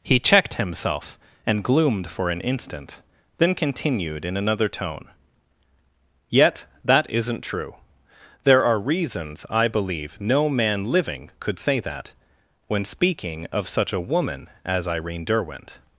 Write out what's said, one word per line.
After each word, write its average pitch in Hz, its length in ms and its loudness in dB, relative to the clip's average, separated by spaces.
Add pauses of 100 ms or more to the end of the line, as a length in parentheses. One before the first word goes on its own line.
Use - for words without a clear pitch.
He 127 160 4
checked - 360 4
himself, 87 600 -4 (280)
and 107 180 2
gloomed 123 440 2
for 90 220 -2
an 85 120 -2
instant, 120 600 -6 (360)
then 180 180 2
continued 92 720 -2
in 90 120 -2
another 104 320 0
tone: - 360 -6 (1200)
"Yet 139 360 4 (180)
that 135 260 4
isn't 113 320 -2
true. 78 340 -6 (680)
There 131 220 8
are 113 140 4
reasons 101 720 -4
I 113 180 2
believe 92 520 -2
no 135 300 2
man 107 360 0
living 104 440 -2 (100)
could 98 200 -4
say 139 200 0
that 73 340 -8 (540)
when 101 180 0
speaking 82 600 -2
of 95 200 -4
such - 240 0
a 95 80 -2
woman 98 480 -2 (160)
as 90 240 -2
Irene 85 380 -4
Derwent. 92 540 -4 (180)